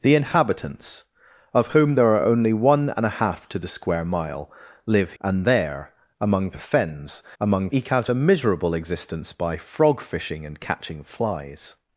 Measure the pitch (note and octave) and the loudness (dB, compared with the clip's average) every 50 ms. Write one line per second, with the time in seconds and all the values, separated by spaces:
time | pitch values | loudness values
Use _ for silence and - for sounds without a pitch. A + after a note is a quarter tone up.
0 | - C3+ D3 D3+ C#3 - - E3+ D3 G#2+ F#2+ - - C#2+ C#2 - - - - - | 6 6 4 4 4 2 2 2 2 2 0 -4 -4 -8 -8 -6 -6 -6 -6 -6
1 | _ _ _ _ _ _ _ _ _ _ - B2+ A#2 - - D#3 D3+ D3 C#3+ B2+ | _ _ _ _ _ _ _ _ _ _ 2 2 2 6 4 4 4 6 4 4
2 | A#2+ A2+ G#2+ G#2+ - A2 A#2 A#2 A2+ A2 A2 G#2+ A2+ C3+ D3 C#3+ C#3+ C#3+ - - | 4 6 4 4 4 2 2 4 2 2 2 4 4 4 4 4 2 -2 -2 -2
3 | A2+ G#2+ - - A2+ G2+ E2+ - - _ - F#2 E2+ E2+ - - - F#2 E2+ E2 | -2 -2 0 -2 -2 -2 -2 -6 -12 _ -8 -6 -4 -4 -6 -2 -2 -2 -2 0
4 | E2+ E2+ F#2 E2+ D#2+ D2 C#2+ C#2+ D2+ - - - - - - _ _ - A2 G#2 | -2 -2 -2 -2 -4 -4 -8 -10 -12 -12 -16 -20 -20 -20 -20 _ _ 2 2 2
5 | F#2+ E2+ - - - G2 F#2+ F#2+ F#2 A#2+ B2+ A2 F2 D2+ C#2+ C#2 C#2+ - _ _ | 2 0 -6 -4 -2 0 0 2 2 2 2 2 0 -2 -6 -10 -12 -14 _ _
6 | _ _ _ _ G#2 G#2 G2+ F#2+ F#2+ F#2 - - - - - C#3 G2+ E2 D2+ D2 | _ _ _ _ 0 0 0 0 0 -4 -8 -10 -6 0 0 0 0 -2 -6 -10
7 | C#2+ C#2+ - - _ - - _ G#2+ G#2 G2 F#2+ G2 F2+ C#3 C3+ - - C3+ B2+ | -6 -6 -6 -6 _ -12 -6 _ 0 2 2 0 0 -2 -2 -4 -2 0 0 0
8 | A2+ - A#2+ B2+ C#3 F3 G3 D#3+ B2+ A2+ F#2 D#2 F2 E2+ E2 E2+ D#2+ E2 F2+ - | 0 0 0 2 4 2 2 4 2 0 0 2 0 -2 -2 -2 -2 -4 -4 -4
9 | - - E2+ D#2+ - - - - F2 E2+ E2 D#2+ - - - - D#3 D3+ C#3+ - | -4 -6 -6 -4 -4 -6 -4 -4 -4 -4 -4 -6 -10 -12 0 2 2 2 2 0
10 | - - - - - - E2 D#2 D2+ D2+ D2+ - - - D#2 - - - D#2+ D2+ | -6 -8 -8 -8 -6 -6 -8 -8 -8 -12 -12 -12 -6 -6 -6 -6 -4 -10 -10 -12
11 | C#2+ - - - A#2+ G#2+ F#2+ D2+ C#2+ C#2 C#2+ - - - - _ _ _ _ | -12 -16 -6 -4 -2 -2 -2 -6 -8 -12 -8 -6 -6 -6 -6 _ _ _ _